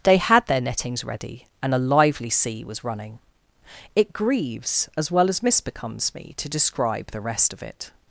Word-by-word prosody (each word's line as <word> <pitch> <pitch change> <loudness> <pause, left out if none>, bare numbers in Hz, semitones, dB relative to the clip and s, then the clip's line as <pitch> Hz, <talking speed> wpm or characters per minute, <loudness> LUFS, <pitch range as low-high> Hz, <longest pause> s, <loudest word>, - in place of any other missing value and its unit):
They 190 -1 +7
had 230 +5 +5
their 130 -1 +1
nettings 125 -1 -4
ready, 115 +3 -11
and 135 -1 0
a - - +2
lively 140 -2 +3
sea 115 0 +1
was 110 +2 -10
running. 110 -1 -9 0.8
It 210 -3 +2
grieves 210 - -1
as 155 +1 -2
well 180 +1 +4
as 190 +4 -2
misbecomes 120 - 0
me 165 -1 -15
to 145 - -6
describe 130 -7 0
the 110 - -9
rest 110 -3 +2
of - - -19
it. - - -12
130 Hz, 180 wpm, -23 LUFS, 115-180 Hz, 0.8 s, They